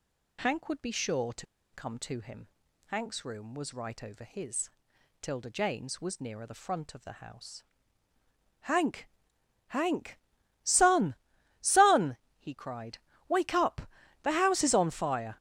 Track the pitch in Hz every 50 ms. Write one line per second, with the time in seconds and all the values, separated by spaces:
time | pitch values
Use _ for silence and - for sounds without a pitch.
0 | _ _ _ _ _ _ _ - - 247 285 330 - - 302 - - 240 226 -
1 | - - 170 131 120 117 117 - - _ _ _ _ _ _ - - 123 117 120
2 | - - 143 120 - - 113 113 113 _ _ _ _ _ _ _ _ _ 196 214
3 | 226 214 - - - 139 113 104 107 113 120 147 143 - 123 123 117 113 113 -
4 | - 110 101 - 117 - - 202 175 117 104 - - - _ _ _ _ _ _
5 | _ _ _ _ - - 143 123 117 120 - - 208 202 131 117 123 131 - -
6 | 160 185 180 - 135 117 107 107 117 113 117 - - - 185 165 151 - - 127
7 | _ - - - - - 117 117 - - - - _ _ _ _ _ _ _ _
8 | _ _ _ _ _ _ _ _ _ _ _ _ - - 294 359 339 233 - -
9 | - _ _ _ _ _ _ _ _ _ _ _ _ _ - 262 320 370 294 -
10 | - - - _ _ _ _ _ _ _ _ _ _ - - - 370 370 370 339
11 | 214 147 123 _ _ _ _ _ _ _ _ _ - - - 370 403 403 370 262
12 | 180 139 123 _ _ _ _ _ _ 151 139 - - 139 123 117 113 117 - -
13 | _ _ _ _ _ _ 330 370 339 - - 359 339 - - - - - - -
14 | - _ _ _ - 277 - 330 370 381 370 - 311 269 247 202 175 165 - -
15 | 170 147 131 123 113 110 104 _